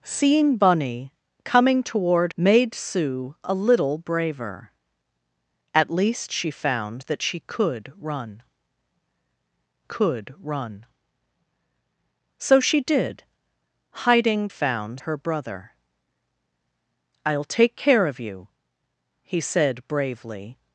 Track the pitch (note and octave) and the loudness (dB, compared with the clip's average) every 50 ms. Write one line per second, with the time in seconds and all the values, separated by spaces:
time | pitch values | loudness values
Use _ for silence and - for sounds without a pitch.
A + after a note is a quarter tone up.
0 | _ - - - C#4+ C#4 C#4+ D#4 D4+ D4 C4 G3+ G3+ F#3 F3 D#3+ C#3+ B2+ A#2+ A#2+ | _ -12 -4 0 2 4 4 4 4 4 4 6 6 4 6 4 0 -2 -4 -8
1 | C3 C#3 _ _ _ _ _ _ _ - - B3 B3 C4 C4 C4 B3 - - G#3+ | -10 -12 _ _ _ _ _ _ _ 4 4 6 6 6 2 2 -2 -2 -2 -2
2 | F3+ F3 F3 E3+ F3 E3+ - - F3 F#3+ G#3+ A#3+ B3+ A3+ - - - - - F#3+ | 2 2 2 2 2 0 0 2 4 6 6 6 4 2 -4 -10 -12 -4 -2 -2
3 | D#3+ C#3 C3 C3 B2+ C3 D#3 _ - - G3 F#3+ G3 A#3 B3 G#3 D3+ C3+ D3 D#3+ | -2 -2 -2 -4 -8 -10 -12 _ -6 -4 -4 0 4 4 4 4 4 -2 -2 -4
4 | E3+ - E3 E3 E3 D#3+ D3 C3+ A#2+ G#2 F#2 F#2+ A#2+ - _ _ _ _ _ _ | -4 -4 -2 -2 -2 -4 -4 -6 -8 -8 -10 -12 -16 -20 _ _ _ _ _ _
5 | _ _ _ _ _ _ _ _ _ _ _ _ _ _ - D#3 D#3 - E3 F3+ | _ _ _ _ _ _ _ _ _ _ _ _ _ _ 0 0 0 2 0 0
6 | G3 A3 A#3 - - - - - - E3 - - - C#3+ B2+ A#2 G#2+ G#2+ A2 B2+ | 0 0 -2 -4 -10 -8 -8 -6 -6 -6 -6 -4 -4 -2 -2 -2 -4 -6 -8 -10
7 | - - D3+ - - - - E3 _ - - - G#3+ E3+ B2+ A2+ G#2+ - - G3+ | -6 -6 -6 -4 -4 -6 -6 -8 _ -10 -2 -2 -2 -2 -2 -6 -10 -14 -18 -12
8 | D3 D#3 D3 C#3 A#2+ A2 G2+ A2+ _ _ _ _ _ _ _ _ _ _ _ _ | -8 -8 -6 -6 -8 -10 -14 -18 _ _ _ _ _ _ _ _ _ _ _ _
9 | _ _ _ _ _ _ _ _ _ _ _ _ _ _ _ _ _ _ - - | _ _ _ _ _ _ _ _ _ _ _ _ _ _ _ _ _ _ -2 0
10 | A3 F3 C3+ A2+ G#2 - C3+ F#3+ G3 D3 D3+ C#3+ B2 A2+ G#2 G2 A2+ _ _ _ | 0 0 0 -2 -8 -12 -18 -14 -8 -6 -6 -6 -6 -8 -10 -14 -18 _ _ _
11 | _ _ _ _ _ _ _ _ _ _ _ _ _ _ _ _ _ _ _ _ | _ _ _ _ _ _ _ _ _ _ _ _ _ _ _ _ _ _ _ _
12 | _ _ _ _ _ _ _ _ - - C4+ C4+ B3+ - - D4 B3+ - D#4 B3+ | _ _ _ _ _ _ _ _ 2 4 4 6 6 2 0 0 0 2 0 0
13 | D#3+ A#2 G2 - _ _ _ _ _ _ _ _ _ _ _ _ _ _ _ - | 0 -2 -6 -10 _ _ _ _ _ _ _ _ _ _ _ _ _ _ _ -4
14 | - A#3+ A#3+ A#3 A3 A3+ G#3+ G#3 G#3 G3+ - - D3+ C3+ A#2+ A2 G#2+ G#2 A#2+ C3+ | 2 4 4 4 4 2 0 0 -4 -6 -4 -2 0 0 0 -2 -4 -6 -10 -8
15 | - E3 D#3 C#3+ _ E3 D#3+ D3+ B2+ A#2 G2+ F2+ F#2 - _ _ _ _ _ _ | -6 -6 -6 -4 _ -4 -4 -4 -6 -8 -10 -10 -12 -18 _ _ _ _ _ _
16 | _ _ _ _ _ _ _ _ _ _ _ _ _ _ _ _ _ _ _ _ | _ _ _ _ _ _ _ _ _ _ _ _ _ _ _ _ _ _ _ _
17 | _ _ _ _ _ D3+ D3+ C#3+ D3 _ - - A3+ A#3+ _ - - D4 C4 A3+ | _ _ _ _ _ -2 -2 -2 -2 _ 2 4 4 4 _ 0 2 4 4 4
18 | F#3+ D3+ B2+ - A#2 G#2+ G2 F#2 F#2 _ _ _ _ _ _ _ _ _ _ _ | 4 0 -2 -6 -8 -8 -8 -10 -14 _ _ _ _ _ _ _ _ _ _ _
19 | _ _ _ _ _ _ - E3+ D#3 - - F3+ D3+ C#3 B2 A#2+ _ _ D#3 C#3+ | _ _ _ _ _ _ -4 -4 -4 -2 0 2 2 2 0 -4 _ _ -4 -2
20 | C#3 C3+ B2 A2+ - A2+ A2 G2 G2 A2+ B2+ _ _ _ | -2 -4 -6 -10 -10 -12 -12 -10 -12 -14 -16 _ _ _